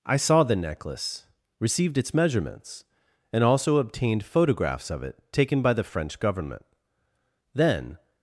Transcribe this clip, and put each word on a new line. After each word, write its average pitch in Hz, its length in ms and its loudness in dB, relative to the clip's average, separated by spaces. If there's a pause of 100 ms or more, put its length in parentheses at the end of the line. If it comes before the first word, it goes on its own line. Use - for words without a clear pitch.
I 135 140 0
saw 160 260 4
the 117 120 2
necklace, 78 720 -8 (320)
received 143 360 0
its - 180 -2
measurements, 113 720 -2 (480)
and 113 100 2
also 135 360 4
obtained 110 460 0
photographs 98 680 0
of 67 120 -6
it 65 180 -10 (120)
taken 139 280 2
by 123 120 2
the 107 100 0
French 78 380 -6
Government. 90 440 -4 (880)
Then 87 460 0 (240)